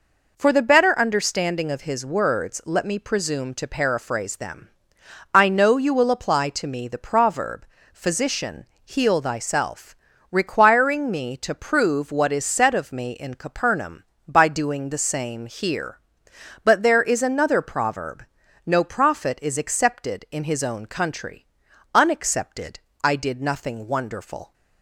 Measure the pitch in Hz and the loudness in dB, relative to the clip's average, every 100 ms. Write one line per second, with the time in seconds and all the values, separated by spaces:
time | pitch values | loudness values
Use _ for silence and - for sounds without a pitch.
0 | _ _ _ _ 285 277 233 294 370 - | _ _ _ _ 4 4 6 6 6 2
1 | 226 208 - 196 175 170 156 139 156 131 | 0 0 -2 -2 -2 -2 -2 -4 -4 -6
2 | 131 185 185 110 87 - - 175 - 202 | -4 0 0 0 -4 -10 -2 -2 -2 -8
3 | - 214 156 147 131 127 143 151 139 117 | -2 -4 -2 -4 -6 -8 -10 -2 0 0
4 | - 117 98 - 104 - - _ _ _ | -2 -4 -4 -10 -12 -12 -20 _ _ _
5 | - - - 196 196 190 202 262 277 262 | -20 -20 2 4 6 4 4 4 2 2
6 | 247 247 - 151 143 - 151 127 120 120 | 2 0 0 0 0 -6 -8 -8 -8 -10
7 | - 220 233 139 - 117 - _ _ _ | 0 2 2 0 -8 -10 -18 _ _ _
8 | 175 165 269 - 123 127 - _ _ - | -4 0 -2 -2 -6 -10 -18 _ _ 0
9 | 240 170 135 117 - 151 110 - - _ | 2 2 -2 -6 -2 -2 -2 -8 -20 _
10 | _ _ _ 185 190 - 214 233 269 294 | _ _ _ -4 -2 6 6 6 2 0
11 | 277 170 123 135 - 147 - 302 202 143 | -4 -4 -6 -8 -8 -10 -2 0 2 0
12 | 147 147 143 143 - - 262 233 143 127 | -2 -2 0 0 -2 2 2 2 -6 -10
13 | 123 - 139 123 - - 240 190 90 85 | -10 -10 -12 -12 -14 -4 -2 -2 -6 -14
14 | _ _ - 165 160 151 147 143 139 147 | _ _ 2 6 6 2 -4 -4 -6 -4
15 | - 143 120 117 117 - 190 120 65 - | -4 -4 -6 -8 -12 -6 -4 -4 -8 -14
16 | _ _ _ - - - - 202 233 233 | _ _ _ -20 -20 -2 2 4 6 4
17 | 226 240 254 269 302 233 - 139 110 98 | 2 0 0 0 2 0 0 -2 -2 -4
18 | 82 - - _ _ _ - 175 170 - | -10 -12 -20 _ _ _ 0 0 0 2
19 | 285 294 143 127 147 139 - - 240 - | 2 2 -4 -4 -4 -6 -4 0 0 0
20 | 127 95 - 151 151 143 135 110 110 - | -10 -10 -8 -8 -4 -2 -4 -6 -10 -4
21 | 170 - - - _ _ _ _ _ 214 | -4 -4 -14 -16 _ _ _ _ _ 2
22 | 320 311 - - - - 80 - _ _ | 4 0 -2 -4 -6 -12 -14 -16 _ _
23 | 143 143 135 127 143 139 139 117 107 135 | 0 0 -2 -4 -4 -4 -8 -10 -6 -6
24 | 117 107 - 113 - _ _ _ | -4 -12 -12 -14 -14 _ _ _